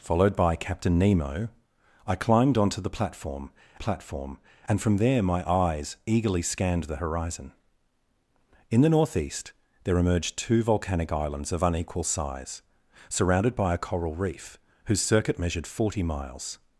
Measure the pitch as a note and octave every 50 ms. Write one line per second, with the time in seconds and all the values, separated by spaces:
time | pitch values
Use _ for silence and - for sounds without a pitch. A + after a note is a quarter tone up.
0 | - - E2+ E2+ F#2+ G#2 G2 - F2+ E2+ E2 - - - F2 - - F#2+ E2+ E2+
1 | F#2+ G2+ G2+ E2+ D2 C#2 C#2 E2+ A2+ A2+ - _ _ _ _ _ _ _ _ _
2 | _ - F#2+ F#2 - - A2+ A2+ B2+ C#3+ B2 A2 G#2 G2 - - F#2 G2 - -
3 | G#2+ E2+ - - - D#2+ C#2 C#2 C#2 - _ _ - _ _ - - A#2 F#2 -
4 | - - E2 C#2+ C2+ C#2 C2+ - _ _ _ _ _ - G#2+ F#2+ - A2 G#2 F#2+
5 | A2 B2 C3+ B2 G2+ F2+ F2 F2+ - E2 F2+ F#2 F2+ E2+ D#2+ D2+ D2 - - _
6 | _ - A2+ A2+ A2 G#2+ F#2 F2 E2+ - - - G2 F2+ F2 E2+ D#2 D2+ D#2+ D2+
7 | F2 D#2+ D#2 E2+ E2 E2+ - - C#2 C2+ _ _ _ _ _ _ _ _ _ _
8 | _ _ _ _ _ _ _ _ _ _ _ _ _ _ A#2 A#2 C#3+ D#3+ D#3+ D#3
9 | D#3+ - - F#2 D2 C2+ - - - - _ _ _ _ _ _ _ G2+ F2+ F2
10 | F2 F2 F2 F2 E2 - - - - - A#2 A#2 A2 A#2 A2 G#2 - G2 G2 E2+
11 | E2 D#2+ E2 D2+ D2+ D2 C#2+ C#2+ C#2+ - F#2 D#2+ F2+ F2 E2+ E2+ E2+ - - F2
12 | D#2 - - - D2+ C#2 C2+ C2+ C2 - - - _ _ _ _ _ _ _ -
13 | - - - - G2+ F2 F2+ F#2 G#2 B2+ A2 - G2+ F2+ F2 E2+ - - F#2+ F2
14 | E2+ D#2+ D#2 E2 G2 F#2 C#2+ - - - - - _ _ _ _ _ - G#2+ -
15 | - - A2+ A2 - - - - - E2+ - F2 D2+ - - - A2+ G#2 - G#2
16 | F2 E2 D2+ C#2+ C#2 B1+ B1+ C#2 - - - _ _ _ _